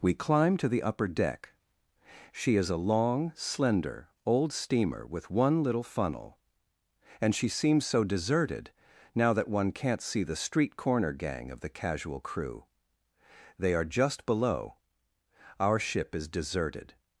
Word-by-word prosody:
We 90 -2 +3
climb 155 +5 +4
to 145 - +1
the 120 -2 +1
upper 110 0 -1
deck. 85 - -2 0.8
She - - +1
is 100 -2 +2
a 90 - +1
long, 115 - +1
slender, 115 - -1 0.2
old 135 +7 +3
steamer 115 - 0
with - - -9
one 135 - +4
little 120 -4 0
funnel. - - -4 0.8
And 110 -1 +3
she 120 - +1
seems 150 +3 +3
so 115 - +3
deserted, 95 -4 0 0.4
now 115 0 +4
that 110 - 0
one 100 -3 0
can't 125 -2 -2
see 110 -4 -1
the 80 -2 -5
street 150 - +1
corner 120 - +1
gang 65 -3 -7
of 65 - -13
the - - -8
casual 70 - -5
crew. - - -7 0.9
They 90 -1 +2
are 85 -1 +1
just 130 - 0
below. 120 +1 0 0.8
Our 100 +3 +4
ship 105 - -2
is 80 -1 -5
deserted. 80 - -4
110 Hz, 150 wpm, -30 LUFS, 90-130 Hz, 0.9 s, climb